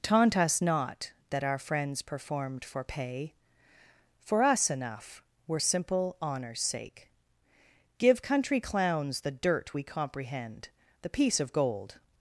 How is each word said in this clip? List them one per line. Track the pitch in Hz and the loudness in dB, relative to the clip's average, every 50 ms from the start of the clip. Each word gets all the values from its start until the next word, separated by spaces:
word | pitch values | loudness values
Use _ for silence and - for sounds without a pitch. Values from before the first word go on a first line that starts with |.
Taunt | - - 208 226 233 226 214 | 2 4 6 6 6 6 6
us | 190 175 156 - - | 4 2 2 2 2
not | 175 170 160 151 131 123 - _ - - _ _ _ _ | 2 2 2 0 -2 -4 -8 _ -12 -14 _ _ _ _
that | - 139 139 | -4 -2 -2
our | 139 139 | -2 -4
friends | 135 - - 156 147 143 143 139 - | -4 -4 -4 -2 -2 -2 -4 -6 -8
performed | - - 143 139 - - 151 143 135 131 131 127 - | -8 -8 -10 -10 -6 -6 -6 -4 -4 -6 -8 -10 -12
for | - - 135 127 | -8 -8 -8 -8
pay! | - - 151 131 123 127 131 147 156 _ _ _ _ _ _ _ _ _ - - - _ _ _ _ _ _ | -6 -8 -8 -8 -6 -6 -8 -8 -10 _ _ _ _ _ _ _ _ _ -20 -20 -20 _ _ _ _ _ _
For | _ - 214 214 247 | _ 0 2 4 6
us, | 285 269 - - - | 4 4 4 2 0
enough | 151 131 127 120 110 107 - - - - _ _ _ _ _ | 0 -2 -4 -8 -8 -10 -14 -18 -20 -20 _ _ _ _ _
were | - 160 | -4 -2
simple | 156 - - - 180 170 - 185 185 185 185 - _ | 0 0 0 0 0 0 0 0 0 0 -2 -4 _
honour's | 160 151 135 131 127 117 113 - | -6 -4 -4 -4 -6 -8 -6 -4
sake: | - - - 117 113 - _ - - _ _ _ _ _ _ _ _ _ _ _ _ _ _ _ _ _ _ | -4 -4 -4 -6 -8 -12 _ -20 -20 _ _ _ _ _ _ _ _ _ _ _ _ _ _ _ _ _ _
Give | _ 233 247 254 240 | _ 8 8 8 8
country | - - 285 277 262 - 285 247 | 4 0 2 2 2 2 0 0
clowns | - - - 202 185 180 170 156 143 143 131 - | 0 0 0 2 2 2 2 0 0 -2 -4 -4
the | - 143 | -4 -6
dirt | 135 127 - 180 165 - - - - | -6 0 2 2 2 2 -2 -4 -6
we | 143 139 | -6 -6
comprehend, | - - 160 151 131 - 139 131 120 139 131 120 113 110 - - - _ _ _ _ _ _ | -6 -4 -4 -4 -4 -4 -8 -8 -6 -8 -8 -8 -10 -12 -14 -18 -20 _ _ _ _ _ _
The | - 131 | -12 -6
piece | - - 285 247 - - | 0 2 2 2 2 0
of | 147 123 - | -2 0 2
gold! | 156 139 123 110 98 98 98 - - _ _ _ _ | 2 2 2 0 -4 -8 -12 -18 -20 _ _ _ _